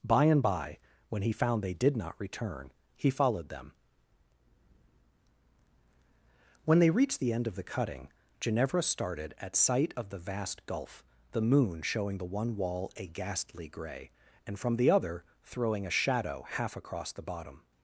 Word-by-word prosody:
By 120 +5 +6
and 155 -2 +7
by, 90 - -1 0.3
when 105 -3 -3
he 115 - +2
found 120 -1 +1
they 95 -2 -3
did 135 - +3
not 90 -7 -6
return, 95 - -7 0.2
he 140 - +3
followed 125 - +1
them. - - -12 2.9
When 160 +2 +7
they 165 -1 +8
reached 265 +9 +3
the 120 -4 +1
end 120 0 -1
of 100 - -6
the 95 - -6
cutting, - - -4 0.3
Ginevra 130 +10 +2
started 80 - -1
at 95 0 -7
sight 130 +5 +6
of 115 -5 -6
the 100 - -8
vast 95 +2 -6
gulf, - - -8 0.3
the 115 - 0
moon 115 - +4
showing 100 +2 -1
the 90 - -6
one 105 +5 -3
wall 90 -1 -3
a 95 - -8
ghastly 80 - -5
gray, - - -11 0.3
and 100 0 -7
from 120 +2 0
the 125 - +6
other 85 0 +2 0.2
throwing 110 -5 -2
a 90 - -6
shadow - - +1
half - - -3
across - - -7
the - - -12
bottom. - - -10
105 Hz, 165 wpm, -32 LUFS, 90-125 Hz, 2.9 s, they